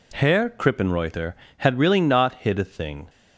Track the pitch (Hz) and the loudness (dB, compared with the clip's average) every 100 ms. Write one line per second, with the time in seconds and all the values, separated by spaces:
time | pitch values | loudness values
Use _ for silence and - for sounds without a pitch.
0 | _ - 139 190 233 - 139 - 95 87 | _ -2 0 2 -2 0 0 2 -2 0
1 | 82 82 82 - - _ 139 127 160 202 | -4 -6 -8 -10 -20 _ 0 2 2 2
2 | 160 127 127 - 110 98 92 - 78 73 | 2 2 0 -2 -4 -2 -4 -8 -10 -10
3 | 80 _ _ | -16 _ _